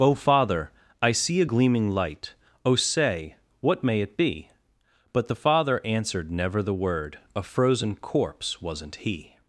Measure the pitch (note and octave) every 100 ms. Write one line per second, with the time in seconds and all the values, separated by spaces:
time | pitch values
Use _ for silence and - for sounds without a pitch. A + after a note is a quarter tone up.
0 | C3+ C3+ - C#3 A#2 E2+ D#2 _ _ _
1 | A#2 A#2 - F3 F3 A#2 B2+ A#2+ G#2+ F#2+
2 | E2+ D2+ - - _ _ B2+ B2+ - D#3+
3 | C#3+ F2 D#2 - _ _ C3+ F3+ B2+ G#2+
4 | G2+ - E3 D#2 - _ _ _ _ _
5 | _ B2+ A2+ A#2 D3+ D#3+ C#3+ B2+ A2 A2
6 | G#2+ F#2+ D#2+ F2 F2+ G#2 G2+ F#2+ F#2 E2
7 | D2 - _ G#2 F#2+ - B2+ B2 A2 G2+
8 | - D3+ F2 - - - E2+ D2+ D2+ -
9 | A2+ E2+ - _